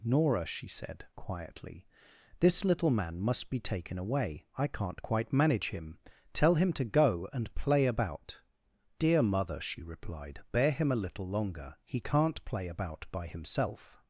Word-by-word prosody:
"Nora," 125 - +3
she - - -5
said, - - -4
quietly, - - -11 0.5
"this 180 +3 +6
little 175 -3 +3
man 90 - -1
must 120 +6 +3
be 130 - -1
taken 90 -5 -4
away. 100 - -3
I 140 +2 0
can't 100 -9 -6
quite 115 +2 -2
manage 145 -4 +4
him. 80 -1 -10 0.3
Tell 160 +3 +5
him 175 +2 +3
to 135 - -1
go 115 - +3
and 115 -5 -5
play 140 -2 +3
about." 115 - -3 0.6
"Dear 160 0 +4
mother," 95 -4 0
she - - -2
replied, 75 -3 -12
"bear 130 +5 +4
him 150 -1 +1
a 115 -4 0
little 95 0 -7
longer. 95 -9 -5
He 125 - -5
can't 150 +6 +1
play 90 -2 -5
about 85 -2 -8
by 95 -2 -6
himself." 80 -1 -1
110 Hz, 160 wpm, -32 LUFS, 90-145 Hz, 0.6 s, this